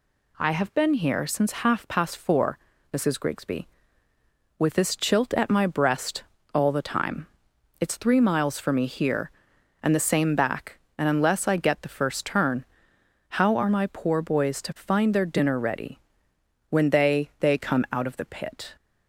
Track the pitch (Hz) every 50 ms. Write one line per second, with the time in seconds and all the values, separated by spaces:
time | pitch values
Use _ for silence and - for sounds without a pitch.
0 | _ _ _ _ _ _ _ - 151 156 160 165 202 - _ 302 311 311 302 240
1 | 165 143 127 - 151 156 - - 214 208 - - - 233 240 214 - _ - -
2 | 170 - - - - - 170 135 117 - 147 _ _ _ _ _ _ _ - 143
3 | - 147 135 - - 80 - - - - 90 80 - _ _ _ _ _ _ _
4 | _ _ _ _ _ _ _ _ _ _ _ _ 160 156 - - 185 - - -
5 | - - 208 208 254 - - 233 220 - 202 202 202 185 - - 143 131 131 -
6 | - - - - - _ _ _ _ _ - 151 143 143 139 147 - - - -
7 | - - - - 156 _ _ _ _ _ _ _ _ _ _ _ 175 - - -
8 | - 226 247 262 240 202 170 156 151 143 139 - - 151 139 127 127 131 - -
9 | 151 135 117 107 110 - _ _ _ _ _ _ _ _ _ _ - 151 156 156
10 | - - - 160 160 160 151 143 139 127 - - - - - _ _ _ _ -
11 | 151 151 151 151 147 160 190 - - 208 196 180 - 151 147 - - - - -
12 | 139 131 - - - - - 202 175 135 127 127 - _ _ _ _ _ _ _
13 | _ _ _ _ _ _ - - 185 208 220 - 202 202 208 202 196 - - -
14 | - 165 160 160 160 - 156 147 143 139 139 - - - 160 - - - 190 202
15 | 220 220 202 202 190 170 - 156 143 143 135 127 117 113 - - - - - _
16 | _ _ _ _ _ _ _ _ _ _ _ _ _ _ - 156 156 143 143 147
17 | 143 143 147 147 147 _ _ _ - 147 143 139 - - 139 127 120 _ - 127
18 | 127 127 - - - _ - - - - - - - - - _ _ _ _ _
19 | _